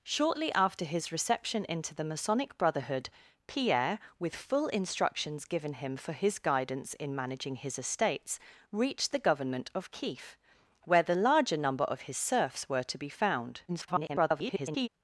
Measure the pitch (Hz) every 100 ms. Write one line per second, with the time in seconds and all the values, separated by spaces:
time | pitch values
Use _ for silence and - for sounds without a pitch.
0 | - - 302 294 311 - 190 - 165 165
1 | - 165 - - - 220 - 165 - 156
2 | 156 156 - 220 - - 170 151 - 131
3 | - - - _ - 277 240 123 131 214
4 | - _ 170 - - 277 302 196 185 -
5 | 185 - 151 151 - 170 151 139 135 135
6 | - 160 202 - 165 135 131 135 - -
7 | 147 139 127 131 139 131 139 131 127 -
8 | 214 139 - - - - _ 202 262 -
9 | - 277 190 143 131 127 - 190 - -
10 | 247 135 - - _ _ _ _ - 175
11 | 165 180 226 311 269 156 147 131 - 131
12 | - 131 - 247 143 - - 131 123 143
13 | 143 - 208 139 120 - - 170 - 180
14 | 156 143 160 147 208 190 139 190 247 _